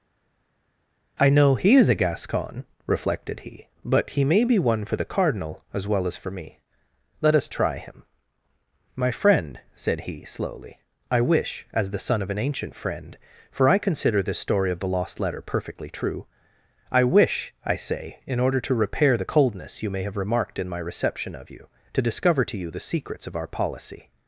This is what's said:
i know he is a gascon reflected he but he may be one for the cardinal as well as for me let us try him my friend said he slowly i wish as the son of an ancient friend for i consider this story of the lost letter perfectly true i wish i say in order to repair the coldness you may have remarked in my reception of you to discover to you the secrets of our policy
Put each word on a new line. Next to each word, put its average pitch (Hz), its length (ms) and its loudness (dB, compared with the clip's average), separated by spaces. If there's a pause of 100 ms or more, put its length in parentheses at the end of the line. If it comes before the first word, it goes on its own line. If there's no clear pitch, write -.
(1200)
i 143 100 6
know 143 260 6
he 202 180 4
is 233 140 8
a 110 80 4
gascon 90 680 -2 (220)
reflected - 540 -2
he - 260 -16 (180)
but 123 260 2
he 139 140 2
may 175 200 4
be 233 160 4
one 113 240 2
for - 100 -2
the 85 100 -2
cardinal 104 600 -2 (100)
as 98 140 -4
well 98 180 2
as 87 100 -2
for - 140 -8
me 92 300 -12 (600)
let 156 140 4
us 147 140 2
try 80 300 -2
him - 260 -16 (920)
my 127 160 0
friend 98 480 2 (160)
said - 280 -2
he 76 220 -10
slowly - 540 -8 (320)
i 123 100 2
wish 135 520 0
as 98 180 0
the 98 80 -4
son 107 240 0
of 95 80 -4
an 98 80 -2
ancient 117 380 -4
friend 80 420 -8 (320)
for 131 180 4
i 180 100 4
consider 113 440 0
this 92 160 -4
story 95 340 0
of 87 80 -4
the 95 80 -2
lost 90 320 -2
letter 92 220 -2
perfectly - 480 -6
true 85 380 -4 (640)
i 127 120 4
wish 147 480 2 (140)
i 87 120 0
say 78 500 -6
in 120 120 -2
order 127 220 2
to - 140 0
repair 120 420 2
the 98 80 -2
coldness 113 580 0
you 107 80 -2
may 95 140 -2
have 101 140 -4
remarked 104 420 -2
in 90 80 -4
my 87 120 -4
reception 87 540 -4
of 65 160 -14
you - 200 -16 (260)
to 127 80 2
discover 135 440 2
to - 120 -6
you 85 140 -4
the 85 80 -8
secrets - 480 -4
of 90 80 -8
our 80 120 -4
policy - 600 -6 (180)